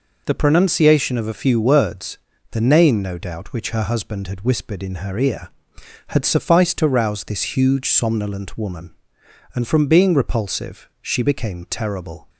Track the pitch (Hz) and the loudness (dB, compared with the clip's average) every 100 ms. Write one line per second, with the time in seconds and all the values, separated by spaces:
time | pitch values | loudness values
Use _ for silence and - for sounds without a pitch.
0 | _ _ - 139 147 160 185 - 151 151 | _ _ -6 0 4 4 2 4 4 4
1 | - 123 110 107 135 117 110 147 98 90 | 2 -4 -4 -2 0 2 4 4 2 -4
2 | - - _ _ _ 113 120 156 170 110 | -14 -16 _ _ _ -2 4 6 6 2
3 | 95 90 92 82 - 117 - 113 101 117 | -2 -6 -8 -8 -8 -8 -4 -4 -2 -4
4 | - 101 98 95 110 131 - 98 95 87 | -4 -8 -6 -4 -2 -2 -4 -8 -6 -6
5 | 98 95 135 85 - _ _ - - - | -6 -2 -2 -2 -12 _ _ -20 -20 -20
6 | - 143 - 151 - 170 175 - 156 127 | -4 -2 0 -2 4 4 4 0 0 2
7 | 110 104 - 101 - - 131 135 - - | 0 -4 -6 -6 -4 0 2 0 0 0
8 | 113 113 104 98 98 - 104 87 87 _ | 0 -2 -4 -6 -8 -6 -6 -6 -12 _
9 | _ _ _ - _ 123 120 156 143 165 | _ _ _ -20 _ -6 0 0 4 4
10 | 196 156 - 117 101 - 107 107 - _ | 6 2 2 0 -2 -6 -8 -12 -20 _
11 | - - 120 139 107 87 87 - 107 98 | -6 -2 0 0 -4 -4 -8 -6 -4 -4
12 | 85 80 - | -8 -14 -16